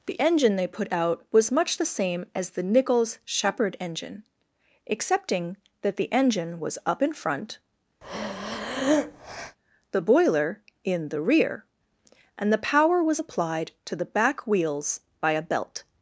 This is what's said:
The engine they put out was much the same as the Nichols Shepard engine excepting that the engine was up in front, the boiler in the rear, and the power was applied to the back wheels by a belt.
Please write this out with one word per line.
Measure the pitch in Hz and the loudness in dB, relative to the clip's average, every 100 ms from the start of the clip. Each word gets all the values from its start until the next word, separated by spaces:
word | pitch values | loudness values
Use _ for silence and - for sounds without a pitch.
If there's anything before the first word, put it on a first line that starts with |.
| - | -8
The | - | -2
engine | 294 339 247 | 2 4 4
they | 190 180 | 2 -4
put | - 202 | -4 -4
out | 175 170 165 _ | 0 0 -2 _
was | 220 220 | 4 4
much | 269 349 - | 0 -2 -2
the | 320 | -4
same | - 185 175 - | -2 -2 -2 -6
as | 190 180 | -8 -6
the | - | -6
Nichols | 185 233 269 240 226 - - | 2 4 4 2 0 -4 -6
Shepard | - 202 190 208 - | -2 -2 0 -2 -2
engine | 180 160 - - _ _ _ _ _ _ - | -8 -8 -10 -14 _ _ _ _ _ _ -6
excepting | 214 - 381 - 185 170 190 _ _ | -6 0 -2 0 -4 -4 -10 _ _
that | 202 196 | -4 -2
the | - | 0
engine | 254 269 214 165 170 | 2 2 2 -4 -6
was | 151 - | -6 -4
up | - 170 | -4 0
in | 294 | -2
front, | 302 - 139 220 - _ _ _ _ - 214 214 196 208 - - 262 269 302 - - - - - _ _ _ _ | -2 -4 -4 -6 -14 _ _ _ _ -14 -10 -8 -8 -10 -8 -8 -2 2 2 2 -12 -18 -16 -16 _ _ _ _
the | 196 | -2
boiler | 165 285 359 156 151 208 _ _ | 4 6 6 2 0 -4 _ _
in | - 180 151 | -4 -2 -2
the | 147 | -2
rear, | 165 311 - - _ _ _ _ _ _ _ - | 4 4 2 -2 _ _ _ _ _ _ _ -4
and | 208 | 0
the | 214 | 0
power | - 294 320 359 | 2 4 4 4
was | 320 311 | 2 0
applied | 320 - 165 160 160 _ - | -4 -4 -2 -2 -6 _ -10
to | 165 | -6
the | |
back | 175 202 233 277 - | -4 0 0 -2 -2
wheels | 208 160 147 - - _ _ | 0 0 -2 -6 -8 _ _
by | 160 | 0
a | 156 | 0
belt. | 165 139 - - - _ | 0 -2 -2 -12 -18 _